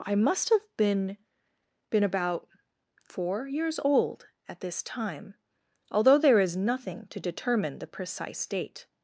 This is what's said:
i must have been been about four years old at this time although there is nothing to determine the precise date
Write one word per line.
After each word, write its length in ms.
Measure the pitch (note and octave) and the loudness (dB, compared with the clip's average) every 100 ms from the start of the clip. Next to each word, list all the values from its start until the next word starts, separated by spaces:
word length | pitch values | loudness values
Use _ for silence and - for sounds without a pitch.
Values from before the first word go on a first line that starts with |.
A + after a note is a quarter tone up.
i 120 | - | 0
must 340 | G3+ A#3 F#4+ - | 2 2 0 2
have 160 | G#4+ _ - | 2 _ 0
been 400 | G#3 G3 F#3+ G3+ _ _ _ _ _ _ _ | 2 2 -2 -8 _ _ _ _ _ _ _
been 140 | G#3+ | 2
about 440 | G3+ F#3 F3+ F3 - _ _ _ _ _ _ | 2 2 0 -2 -6 _ _ _ _ _ _
four 380 | - F3 G3+ C4+ | -6 -4 -4 -4
years 320 | C#4+ D#4+ D#4 | -4 -2 -2
old 440 | C#4+ C#4 D#3+ - - _ - | 2 2 2 -6 -18 _ -16
at 120 | E3+ | -8
this 220 | F#3 - | -8 -8
time 520 | - A#3+ G#3+ D3+ - - _ _ _ _ _ | -8 -6 -6 -6 -12 -18 _ _ _ _ _
although 260 | G#3 A3+ C#4+ | 4 6 6
there 220 | D4 A3 | 6 6
is 160 | F#3 F3 | 4 0
nothing 520 | G3+ B3+ - F3 - | -2 -2 -6 -10 -10
to 120 | G3 | -6
determine 600 | F3 E3 - A#3+ D#3+ C3+ | -6 -4 -2 0 -2 -6
the 80 | D#3+ | -10
precise 580 | - F3+ - E3 - - | -8 -10 -8 -10 -8 -6
date 400 | G3 D#3+ - - _ | -4 -6 -10 -20 _